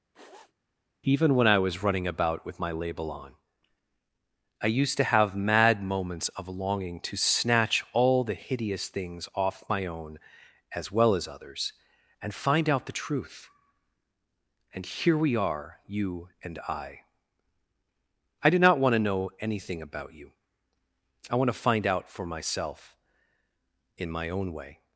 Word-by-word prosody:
Even 140 +1 +4
when 125 -2 +5
I 105 -2 +8
was 95 0 -2
running 95 -3 0
about 80 -1 -2
with - - -10
my 85 - -3
label 80 -1 -5
on - - -13 1.2
I - - -1
used 135 +5 +2
to 140 - +4
have 105 -6 +3
mad 110 +1 +5
moments 95 -3 -3
of 90 - -11
longing 95 -2 -4
to - - -6
snatch 115 -2 +4
all 125 +2 +4
the 105 - -3
hideous 105 0 -4
things 85 -3 -8
off 95 -1 -3
my 100 -3 -1
own 80 -3 -9 0.6
as 100 - -6
well 115 +1 +5
as 90 -4 -1
others - - -6 0.5
and 105 - -6
find 150 +7 +2
out 135 -4 +1
the - - -5
truth! - - -6 1.2
And 95 - -8
here 165 - +1
we 150 -6 +2
are, 75 -8 -3
you 95 -4 -5
and 85 -3 -10
I! - - -7 1.4
I 150 - +8
do 180 - +4
not 180 -3 +8
want 130 -3 +4
to 110 -2 +3
know 95 -1 -2
anything 100 -6 -5
about 75 -2 -11
you; - - -20 1.0
I - - +2
want 130 +1 +3
to 120 - -3
find 110 -4 +3
out 95 -2 -1
for 100 -3 -9
myself, 80 -2 -5 1.0
in 85 -3 -6
my 85 0 -5
own 95 -2 -4
way. 75 - -13
100 Hz, 150 wpm, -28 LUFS, 90-115 Hz, 1.4 s, I